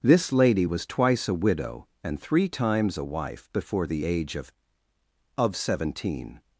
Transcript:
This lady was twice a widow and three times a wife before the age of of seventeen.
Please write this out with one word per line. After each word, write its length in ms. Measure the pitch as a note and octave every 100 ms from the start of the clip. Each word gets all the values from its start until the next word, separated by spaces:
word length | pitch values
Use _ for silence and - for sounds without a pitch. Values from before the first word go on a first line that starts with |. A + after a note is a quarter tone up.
This 300 | A#2+ F3 -
lady 320 | C3 B2+ G2
was 220 | F2 E2+ -
twice 420 | - B2+ B2 -
a 60 |
widow 520 | F2+ G2+ D#2+ A#1 A#1 - _
and 200 | E2+ D2+
three 260 | - D#3+ F#3+
times 480 | - A#2 G#2+ G#2+ E2+
a 80 |
wife 480 | C#2+ D#2 C#2+ A#1+ _
before 360 | G#2 - G2 D#2+
the 180 | D#2
age 320 | D#2+ F2 D2+ C#2+
of 160 | C#2 _ _ _ _ _ _ _ _ -
of 180 | A#2 F#2
seventeen. 840 | - F#2 D#2+ - G2 C#2 A1+ B1 _